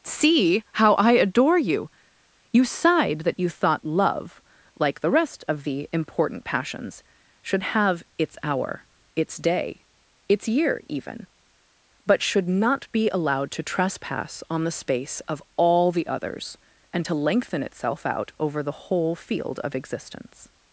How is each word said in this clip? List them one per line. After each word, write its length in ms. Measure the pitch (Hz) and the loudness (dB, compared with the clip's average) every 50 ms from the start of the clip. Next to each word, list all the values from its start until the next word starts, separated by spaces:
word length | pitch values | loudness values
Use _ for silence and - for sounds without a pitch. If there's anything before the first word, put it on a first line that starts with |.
| _ | _
See 600 | - - - - 302 339 302 202 165 175 220 - _ - | -12 -2 2 4 4 6 6 4 4 2 2 -2 _ 2
how 220 | - 220 214 208 | 4 6 6 6
I 160 | - 202 233 | 6 6 6
adore 480 | 240 - - 196 - 240 254 302 349 359 | 6 6 4 4 4 4 4 6 4 4
you! 300 | 269 180 147 107 - - _ _ _ _ _ _ _ _ _ _ _ _ | 2 2 0 0 -2 -6 _ _ _ _ _ _ _ _ _ _ _ _
You 140 | - 233 262 | 4 4 4
sighed 540 | - - - - 330 359 339 226 156 156 156 | 4 -2 2 4 4 4 4 2 2 -2 0
that 200 | 160 170 - - | -2 -2 0 0
you 100 | 180 175 | -2 -2
thought 360 | - - - 170 156 - - | -2 0 2 2 2 0 -2
love, 560 | 156 156 180 202 143 - - - - - - _ _ _ _ _ _ _ - | -2 0 2 2 2 0 -2 -8 -10 -16 -20 _ _ _ _ _ _ _ -2
like 220 | 156 143 139 - | 0 0 0 0
the 100 | - 165 | -2 2
rest 340 | 220 320 330 - - - - | 2 2 2 0 -6 -10 -6
of 160 | - 156 147 139 | -4 -4 -4 -4
the 240 | 147 135 139 147 - - | -6 -4 -4 -6 -4 -4
important 500 | 165 156 - - - 156 - - 90 - | -4 -4 -2 0 -2 -2 0 -2 -10 -8
passions, 600 | - - 127 127 - - - - 98 - - _ _ _ _ _ _ _ _ | -4 -4 -4 -4 -4 -10 -10 -10 -12 -12 -16 _ _ _ _ _ _ _ _
should 220 | _ - - 190 190 | _ -2 -2 -2 -2
have 400 | - - 220 208 196 175 175 - _ _ | 0 0 2 2 2 0 -2 -6 _ _
its 200 | - 160 - - - - | -4 -4 -4 -4 -8 -4
hour, 420 | 151 143 131 - - - - - _ _ _ _ _ _ | -4 -2 -2 -2 -4 -6 -10 -12 _ _ _ _ _ _
its 220 | 160 160 - - | -2 -2 -2 -4
day, 460 | - 147 165 175 175 - 78 - _ _ _ _ _ _ _ _ _ _ | -2 0 0 0 0 -2 -6 -8 _ _ _ _ _ _ _ _ _ _
its 200 | - 202 202 - | 0 0 0 0
year 340 | 220 220 269 339 294 - - - | -2 0 0 0 0 -2 -4 -6
even, 400 | - - 135 - - 55 - - _ _ _ _ _ _ _ _ _ _ _ _ _ _ _ _ | -8 -8 -8 -8 -10 -14 -14 -16 _ _ _ _ _ _ _ _ _ _ _ _ _ _ _ _
but 160 | - - - | 2 2 2
should 260 | - - - 202 180 | 2 0 0 0 0
not 400 | 175 185 190 214 233 277 269 - - | 2 0 2 2 2 0 0 -4 -4
be 180 | - 220 220 - | -2 0 0 2
allowed 420 | - 185 160 143 139 135 139 139 | 0 0 0 0 0 0 -2 -4
to 120 | - - 156 | -6 -8 -8
trespass 800 | - - - 185 190 - - - - 135 - - - - - - _ | -4 0 0 0 0 -2 -6 -8 -8 -6 -6 -8 -10 -12 -16 -10 _
on 140 | 165 160 160 | -4 -2 -2
the 80 | 165 | -4
space 500 | 160 - - - 135 123 135 - - - - | -4 -6 -4 -2 -2 -2 -2 -8 -12 -12 -8
of 160 | - 156 139 - _ _ | -8 -8 -8 -10 _ _
all 360 | - 170 170 170 175 175 180 | 2 4 4 4 4 4 2
the 160 | 170 175 - | 2 0 -2
others, 500 | - 131 - - - - - - - - _ _ _ _ _ _ _ | -2 -6 -6 -6 -8 -8 -8 -12 -14 -14 _ _ _ _ _ _ _
and 140 | - 175 | -6 -4
to 120 | 165 - 170 | -2 -2 -2
lengthen 480 | 147 147 147 185 247 240 - - 147 | 0 0 0 0 0 -2 -2 -6 -6
itself 440 | 131 - - - - 120 135 - - | -6 -6 -8 -4 -4 -4 -4 -2 -4
out 240 | 135 - - 107 - _ - | -4 -4 -4 -6 -8 _ -4
over 240 | 156 151 143 151 | -4 -4 -2 -4
the 240 | 143 147 139 - - | -6 -6 -8 -10 -6
whole 300 | - 190 180 165 160 165 | -4 -2 0 0 -2 -4
field 420 | - - - - - - - - - | -6 -6 -6 -6 -4 -4 -6 -8 -6
of 140 | - 147 147 | -8 -6 -6
existence. 760 | 135 135 - - - - - - - - - - - - _ _ _ _ _ | -6 -6 -6 -10 -10 -10 -14 -18 -18 -18 -20 -20 -20 -20 _ _ _ _ _